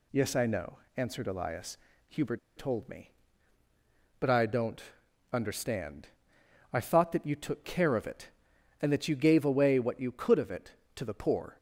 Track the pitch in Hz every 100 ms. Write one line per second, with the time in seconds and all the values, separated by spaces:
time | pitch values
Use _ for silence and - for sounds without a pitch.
0 | _ 135 131 135 120 101 - - _ -
1 | 120 - 107 92 85 82 - - _ _
2 | _ - 139 117 _ - 143 117 - 85
3 | - _ _ _ _ _ _ _ _ _
4 | _ _ 139 123 113 120 113 - - -
5 | _ _ _ 123 104 - - 107 76 69
6 | - _ _ _ _ _ _ - - 165
7 | 170 165 151 143 - 143 - - 165 113
8 | - - - _ _ _ _ _ 147 139
9 | - 139 156 160 143 135 143 131 120 -
10 | 127 - - 202 107 90 - - _ -
11 | 113 101 160 101 78 -